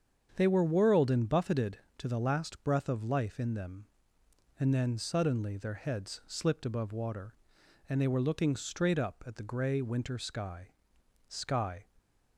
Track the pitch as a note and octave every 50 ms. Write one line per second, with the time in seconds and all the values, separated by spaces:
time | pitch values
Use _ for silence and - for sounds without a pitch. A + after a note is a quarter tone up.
0 | _ _ _ _ _ _ - - F#3 F#3+ F#3+ F#3 F3 D#3 D#3+ F3+ G#3 A3+ G#3+ F3
1 | C#3+ B2 C3 A#2+ A#2 G#2+ D3 E3+ F3+ - F3+ C#3 A2+ G2+ G2 - _ _ _ -
2 | - B2+ A#2+ A#2 A#2 C3 C#3 D3+ D#3+ - - - _ C#3+ C#3+ C#3 - - B2+ A2
3 | G#2+ A2+ C#3 C#3 A#2 G2+ - - B2 A#2 A2+ G#2 F#2+ F2+ F#2 G2 G#2 _ _ _
4 | _ _ _ _ _ _ _ _ _ _ _ - C#3 C3+ C3+ B2+ B2+ B2 A#2+ A#2
5 | - - - E3+ E3+ D#3 B2+ A2+ G#2+ G#2 G2+ G2 - A2 G#2 - - D#3 B2 G#2
6 | G2 - - - - - - - - E3 D3 - - B2+ A2 A#2 A2+ G2+ A2 A2+
7 | A2+ A2+ A2 G2+ F#2+ A2 - _ _ _ _ _ _ - _ _ _ - C3+ C3+
8 | C3+ C3 B2+ C3 B2+ D3+ D#3 - D#3+ D3+ C3+ - - - - - F3 F3 F3 D3
9 | B2 F#2+ - _ - B2 A2+ - G#2 G2+ A#2+ B2 C3 C3+ C#3 C#3 C3 A2 A#2+ B2
10 | A#2+ - B2+ A2 - - - A#2 G#2 F#2+ F2 F2 F2+ - _ _ _ _ _ _
11 | _ _ _ _ _ _ - - - - C#3 B2 A2 F#2 F2 F2+ - _ _ _
12 | _ _ _ _ _ _ _